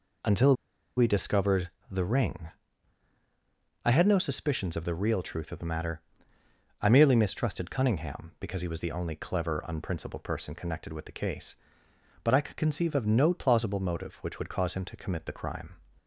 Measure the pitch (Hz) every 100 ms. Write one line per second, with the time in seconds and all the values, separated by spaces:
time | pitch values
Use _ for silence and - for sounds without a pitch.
0 | _ _ - 98 135 139 _ _ _ -
1 | 117 101 - 101 98 95 87 _ _ 95
2 | 90 113 92 - 80 _ _ _ _ _
3 | _ _ _ _ _ _ _ _ 120 127
4 | 190 196 - - - 131 90 82 85 85
5 | 107 101 - 80 78 80 85 82 82 82
6 | _ _ _ _ _ _ _ _ 107 127
7 | 151 120 104 - 113 - 90 - 131 90
8 | 80 - 80 _ - 90 87 80 85 85
9 | 85 78 - 87 82 78 - 80 - 87
10 | - - - 78 - 73 87 80 - 80
11 | - - 101 76 - - _ _ _ _
12 | _ _ - 135 - - 156 - 170 147
13 | 107 110 156 180 - 117 113 98 95 85
14 | - - 85 - 82 - 90 95 90 -
15 | - 87 - - 78 76 - - - _